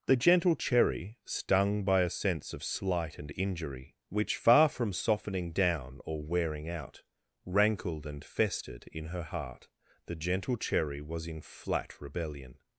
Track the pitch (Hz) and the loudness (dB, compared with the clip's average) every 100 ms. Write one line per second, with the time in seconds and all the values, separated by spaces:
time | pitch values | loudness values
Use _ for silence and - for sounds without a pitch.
0 | - 131 170 175 180 160 - 123 95 62 | 4 4 6 6 4 2 2 4 4 2
1 | 92 113 - - - 95 101 104 98 95 | -8 -12 -12 -10 2 4 4 2 4 4
2 | 90 - 101 82 - 76 - - 98 87 | 4 0 -2 -2 -4 -8 -8 -4 0 0
3 | 80 - 73 - 98 87 76 65 67 _ | -2 -6 -8 -2 -2 -2 -4 -6 -12 _
4 | _ 104 107 - - 131 156 - 110 92 | _ -2 -2 2 6 8 6 2 -4 -2
5 | - 104 - 95 87 82 90 82 64 65 | 0 0 0 -4 -2 0 2 0 -6 -10
6 | - 78 76 87 82 76 78 85 65 - | -6 -6 0 0 0 -4 -6 -6 -8 -14
7 | _ _ _ _ - 95 107 107 95 80 | _ _ _ _ -2 2 2 2 -2 -4
8 | 73 73 - - 107 - - 60 - 80 | -6 -8 -8 -2 0 -2 -10 -12 -10 -8
9 | 80 87 80 85 65 64 - _ _ _ | -6 -6 -4 -6 -6 -10 -20 _ _ _
10 | - 82 85 92 107 120 - 92 76 71 | -10 -6 -2 -2 -2 -4 0 0 0 -4
11 | 73 82 82 78 - - - 85 - - | -6 -6 -4 -8 -10 -12 -2 -2 -2 -12
12 | 71 71 80 71 64 - _ | -8 -4 -4 -6 -12 -16 _